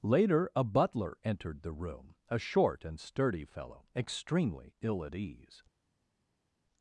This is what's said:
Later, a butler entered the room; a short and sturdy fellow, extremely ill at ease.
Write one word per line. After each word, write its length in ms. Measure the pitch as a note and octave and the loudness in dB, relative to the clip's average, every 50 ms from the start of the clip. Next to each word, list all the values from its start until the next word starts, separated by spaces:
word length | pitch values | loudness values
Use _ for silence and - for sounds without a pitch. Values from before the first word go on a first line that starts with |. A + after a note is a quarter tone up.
| - | 4
Later, 460 | G#2 A#2+ D#3+ G#3+ G#3+ E3 D#3 F3+ - _ | 4 6 6 6 6 6 4 4 2 _
a 80 | C3+ C3 | 0 0
butler 560 | A2 G2 C3 E3+ G3 - A#2 G2 D#2 - _ _ | 2 4 2 2 4 2 -2 -2 -2 -6 _ _
entered 380 | A2 G#2+ - - F2 D#2 C#2+ | -2 -2 -2 -4 -8 -8 -6
the 100 | D2 E2 | -8 -8
room; 440 | D#2 D2 F2+ E2+ C#2+ B1 - - - _ _ | -6 -4 -6 -6 -6 -10 -16 -20 -20 _ _
a 120 | _ A#2+ A2+ | _ -4 -2
short 440 | - - - G3 E3+ G2+ C#2 - - | -2 2 2 4 4 4 2 -2 -8
and 160 | E2 D#2+ - | -8 -8 -8
sturdy 460 | - - _ - C3+ C3 F#2+ D#2+ D2 | -12 -8 _ 0 0 0 0 -2 -8
fellow, 400 | - _ - C2+ A#1+ - - - _ _ | -10 _ -12 -10 -10 -12 -18 -20 _ _
extremely 800 | - A#2 - - - - - D3+ F3+ E3+ A2 D2+ C2 B1+ - _ _ | -6 -6 -4 -8 -10 -4 0 0 2 2 2 -2 -4 -12 -18 _ _
ill 240 | - A2+ G#2+ F#2 D#2 | -4 -2 -2 -2 -4
at 100 | C#2+ D#2+ | -6 -6
ease. 480 | F#2+ G#2 E2+ B1+ A#1+ - _ - - _ _ _ _ _ _ _ _ _ _ _ _ _ _ _ _ _ _ _ _ _ _ _ _ | -6 -6 -6 -8 -14 -20 _ -20 -20 _ _ _ _ _ _ _ _ _ _ _ _ _ _ _ _ _ _ _ _ _ _ _ _